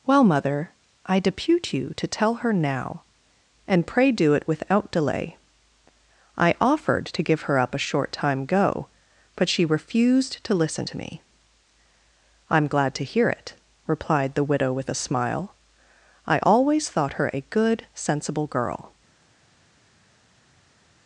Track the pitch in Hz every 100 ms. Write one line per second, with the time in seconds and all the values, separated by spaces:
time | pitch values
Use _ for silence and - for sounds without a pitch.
0 | - 277 226 143 139 143 175 _ _ _
1 | - 190 185 - - 349 - 135 135 -
2 | 165 - 220 233 240 196 147 131 - -
3 | _ _ _ _ _ _ - 185 160 -
4 | 269 226 156 147 - 156 - 202 202 175
5 | 139 - 165 - _ _ _ _ _ _
6 | _ _ _ - 170 - 175 277 - 120
7 | - - 160 156 - 139 127 139 - 147
8 | 131 - 147 135 139 190 180 - - _
9 | _ _ _ - 180 - 160 156 - 226
10 | 240 262 254 - - 190 156 - - -
11 | - - _ _ _ _ _ _ _ _
12 | _ _ _ _ _ 160 147 143 135 -
13 | 139 226 208 - - - _ _ - 156
14 | - 151 135 143 143 143 135 131 131 139
15 | - 127 120 123 196 _ _ _ _ _
16 | _ _ - 156 - 226 269 302 - -
17 | 139 - 143 139 - 220 220 226 - -
18 | - 151 - 151 151 131 113 - - _
19 | _ _ _ _ _ _ _ _ _ _
20 | _ _ _ _ _ _ _ _ _ _